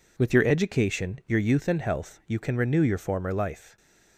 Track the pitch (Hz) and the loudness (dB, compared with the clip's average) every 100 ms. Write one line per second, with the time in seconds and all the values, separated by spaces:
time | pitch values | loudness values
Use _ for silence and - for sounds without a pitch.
0 | _ - 120 123 117 151 202 135 101 - | _ -2 4 4 4 2 0 0 0 -2
1 | 92 113 - 110 107 139 - 170 113 76 | -6 -8 -2 0 2 0 0 -2 -2 -4
2 | - - - 113 - 123 123 156 143 95 | -6 -18 -6 -6 -4 -2 0 2 2 0
3 | - 95 92 95 98 - - _ _ _ | -2 -4 -2 -4 -4 -6 -18 _ _ _
4 | _ | _